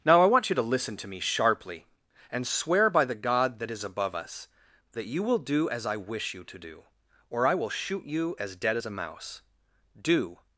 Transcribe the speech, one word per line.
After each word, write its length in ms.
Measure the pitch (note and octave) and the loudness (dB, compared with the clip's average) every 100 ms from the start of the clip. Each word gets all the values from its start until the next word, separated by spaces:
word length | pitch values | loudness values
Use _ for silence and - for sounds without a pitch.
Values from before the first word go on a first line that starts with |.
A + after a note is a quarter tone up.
Now, 200 | D3+ E3+ | 8 8
I 40 | F#3 | 8
want 220 | B3 - | 6 4
you 60 | |
to 80 | C#3 | 0
listen 340 | A#2 B2+ - G2+ | 2 0 -2 -8
to 100 | G2+ | -10
me 120 | F#2+ | -6
sharply, 680 | - - A2+ G#2+ F#2 E2 _ _ _ _ - | -4 2 4 2 -4 -12 _ _ _ _ -8
and 160 | B2 B2 | -6 -4
swear 420 | - D#3 F3+ A3 | -4 2 2 4
by 160 | E3+ | 4
the 100 | C3 | 2
God 440 | G#2+ A#2+ B2 C3 A#2 | -2 0 2 2 -2
that 100 | A2+ | -8
is 140 | A2 | -6
above 320 | G2+ F#2+ G2 | -6 -2 -2
us 320 | F2 E2 - - _ _ _ _ | -4 -10 -16 -18 _ _ _ _
that 120 | A#2 | -10
you 160 | G#2 D3 | -4 -2
will 160 | G#3+ A#3 | 0 -2
do 320 | C#3 D3 E3 | 0 0 0
as 160 | A#2+ | -2
I 100 | G#2+ | -4
wish 380 | G#2+ F#2+ A2 - | -4 -4 -6 -6
you 100 | F#2+ | -10
to 140 | F2 F#2+ | -14 -14
do, 260 | E2 D#2 _ _ _ _ _ | -14 -16 _ _ _ _ _
or 160 | A#2+ | 2
I 80 | C3 | 2
will 160 | F3 A2 | 2 -2
shoot 360 | - - F#3+ | -4 -4 -6
you 300 | - D#3 E3 - | -4 -4 -2 -4
as 160 | G#2 | -8
dead 220 | F#2 A2+ | -2 0
as 100 | A#2 | 0
a 60 | A2+ | -4
mouse. 500 | G2 E2 D#2+ - - _ _ _ _ _ - | -6 -8 -10 -16 -16 _ _ _ _ _ -8
Do 400 | A#2+ E3 F2+ F2 _ | 0 0 0 -8 _